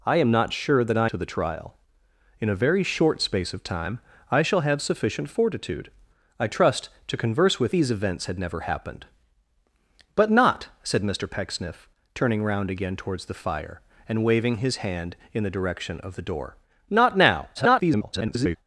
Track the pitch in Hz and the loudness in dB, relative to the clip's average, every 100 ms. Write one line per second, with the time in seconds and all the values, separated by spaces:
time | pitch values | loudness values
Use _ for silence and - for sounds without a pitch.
0 | - 160 127 113 113 - - 139 117 113 | 2 2 4 4 2 -2 2 2 4 2
1 | 113 90 87 - 82 78 - _ _ _ | 2 -2 -6 -2 -4 -4 -10 _ _ _
2 | _ _ _ _ 110 95 127 190 180 - | _ _ _ _ -2 2 2 2 0 2
3 | 160 - - 101 87 90 - 87 85 123 | 2 2 -2 -2 -2 -8 -6 -6 -4 -6
4 | _ - _ 131 160 196 147 143 - 170 | _ -20 _ 2 4 2 2 -2 -2 -2
5 | 110 - 147 - 226 127 - 87 - _ | -2 -2 -6 0 0 -2 -8 -8 -10 _
6 | _ _ _ _ 113 - 170 - - _ | _ _ _ _ -4 4 2 2 -10 _
7 | - 131 113 113 190 - 120 180 131 107 | -10 -4 -2 2 2 2 0 2 2 0
8 | 101 87 - 92 87 82 - 78 - - | -2 -4 -6 -6 -4 -6 -6 -6 -8 -14
9 | - _ _ _ _ _ _ _ _ _ | -20 _ _ _ _ _ _ _ _ _
10 | _ - 214 220 247 - - _ - 110 | _ 2 4 6 4 0 -10 _ -2 -2
11 | 101 95 98 - 92 - 85 - _ _ | 0 -4 -6 -6 -8 -8 -8 -10 _ _
12 | _ - 131 107 107 101 98 95 92 95 | _ -2 0 2 0 0 -2 -2 -4 -4
13 | - 92 - 95 98 78 80 82 _ _ | -6 -8 -8 -6 -4 -4 -8 -16 _ _
14 | - 110 113 113 120 113 131 - 104 87 | -4 0 4 4 2 0 -2 -2 -4 -4
15 | 87 - - 117 101 95 92 87 - 85 | -6 -10 -8 -4 -2 -2 -4 -4 -8 -10
16 | 98 92 87 80 65 - _ _ _ 202 | -10 -10 -8 -6 -8 -14 _ _ _ 2
17 | 240 190 156 82 - - 240 254 175 120 | 4 6 4 4 -6 0 2 4 4 0
18 | 101 - 107 - 104 82 | -2 -4 -4 0 -2 -2